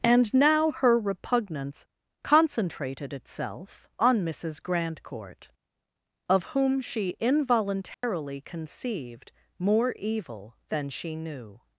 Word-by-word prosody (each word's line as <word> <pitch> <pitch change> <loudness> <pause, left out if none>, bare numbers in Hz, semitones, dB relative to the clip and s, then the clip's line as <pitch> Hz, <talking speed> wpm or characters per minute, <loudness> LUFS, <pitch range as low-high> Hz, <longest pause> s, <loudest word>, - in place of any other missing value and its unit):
And 240 -2 +5
now 310 +4 +6
her 245 -5 +5
repugnance 195 - -3 0.4
concentrated 175 - +2
itself 160 +7 -8
on 235 -3 +5
Missus 160 -1 -4
Grandcourt, 160 - -5 0.8
of 190 -1 +4
whom 270 0 +1
she 210 -7 -3
involuntarily 210 - 0
conceived 155 - -7 0.3
more 215 +7 +3
evil 130 - -6
than 145 -2 -2
she 155 +3 -5
knew. 130 -10 -9
185 Hz, 95 wpm, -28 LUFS, 145-240 Hz, 0.8 s, now